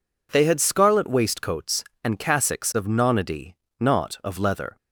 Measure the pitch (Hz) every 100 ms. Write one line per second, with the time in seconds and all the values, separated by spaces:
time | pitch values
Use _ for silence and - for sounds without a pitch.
0 | _ _ _ 139 151 165 - - 202 214
1 | - 127 113 - - 80 - - - _
2 | 120 104 - 147 - - - 113 98 113
3 | 123 117 87 76 71 _ _ _ 123 120
4 | - - 101 90 101 92 60 - _